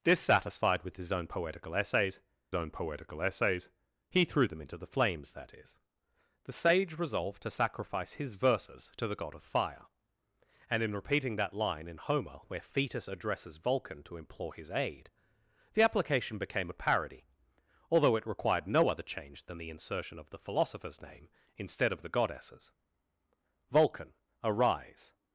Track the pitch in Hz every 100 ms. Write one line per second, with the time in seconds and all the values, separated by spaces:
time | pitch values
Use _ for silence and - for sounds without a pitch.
0 | - 180 - 104 - - 101 92 92 -
1 | 87 92 82 95 82 - 80 87 101 120
2 | 98 - _ _ _ 90 80 - 85 76
3 | - 78 95 - 107 90 - _ _ _
4 | _ 185 175 147 120 80 73 85 85 -
5 | 117 80 71 - 65 - - - _ _
6 | _ _ _ _ - - 170 185 185 156
7 | 165 101 90 - 110 - 113 - 104 95
8 | 90 - 143 98 127 110 - 67 - -
9 | 113 104 76 73 - 127 90 69 - _
10 | _ _ _ _ _ _ _ 113 110 101
11 | - 147 131 107 101 101 107 78 85 80
12 | - 147 82 71 - 90 - - 135 -
13 | - 95 107 98 87 78 123 131 - 76
14 | 71 85 78 - 85 - 76 107 120 71
15 | - _ _ _ _ _ _ - 226 214
16 | - 135 - 107 95 101 87 - - 113
17 | 73 67 _ _ _ _ _ _ _ 170
18 | 143 110 110 101 113 90 82 139 139 82
19 | - - 73 71 - 85 82 76 - 95
20 | - 82 78 82 - 110 165 101 87 -
21 | 80 85 82 _ _ - 98 - 120 92
22 | 82 120 107 69 - - - _ _ _
23 | _ _ _ _ _ _ _ 135 156 -
24 | 80 _ _ _ 113 104 120 78 64 -
25 | - _ _